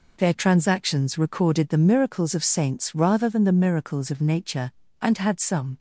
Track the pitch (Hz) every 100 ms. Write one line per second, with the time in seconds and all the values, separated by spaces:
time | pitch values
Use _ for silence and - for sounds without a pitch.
0 | _ - 180 170 196 180 175 190 - 143
1 | 135 - 160 - 170 156 151 156 170 247
2 | 262 - 165 165 - - 139 131 - 160
3 | 170 214 233 220 196 185 185 165 - 143
4 | 135 139 151 165 - 139 127 - - _
5 | 226 214 196 190 - 175 131 135